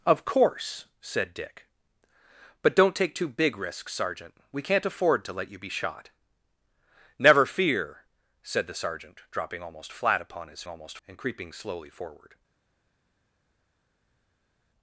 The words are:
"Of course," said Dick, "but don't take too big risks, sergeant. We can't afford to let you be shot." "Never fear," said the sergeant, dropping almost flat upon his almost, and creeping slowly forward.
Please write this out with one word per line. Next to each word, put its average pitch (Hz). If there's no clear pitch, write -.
"Of 165
course," -
said 90
Dick, -
"but 147
don't 190
take 175
too 175
big 131
risks, -
sergeant. 87
We 139
can't 190
afford 160
to 95
let 95
you 95
be 98
shot." -
"Never 139
fear," 107
said 101
the 87
sergeant, 80
dropping 85
almost 82
flat 104
upon 85
his 76
almost, 82
and 95
creeping 95
slowly 85
forward. -